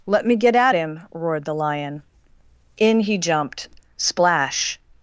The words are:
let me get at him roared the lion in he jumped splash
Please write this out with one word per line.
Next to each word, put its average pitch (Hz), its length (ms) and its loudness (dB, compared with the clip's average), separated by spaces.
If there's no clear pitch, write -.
let 202 180 2
me 240 100 4
get 233 200 2
at 247 200 4
him 160 280 -2
roared 165 320 -4
the 156 100 -6
lion 147 500 -4
in 220 240 4
he 208 160 0
jumped 160 500 -4
splash - 800 0